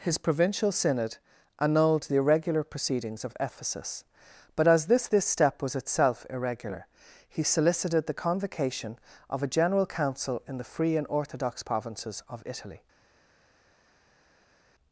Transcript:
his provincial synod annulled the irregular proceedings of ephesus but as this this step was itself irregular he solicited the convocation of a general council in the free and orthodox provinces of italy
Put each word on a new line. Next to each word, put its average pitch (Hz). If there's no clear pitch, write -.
his 165
provincial 180
synod 127
annulled 156
the 143
irregular 156
proceedings 117
of 117
ephesus -
but 160
as 160
this 247
this 202
step -
was 135
itself 135
irregular 120
he -
solicited 165
the -
convocation 165
of 131
a 135
general 180
council 135
in 139
the 123
free 160
and 151
orthodox 139
provinces 110
of 117
italy -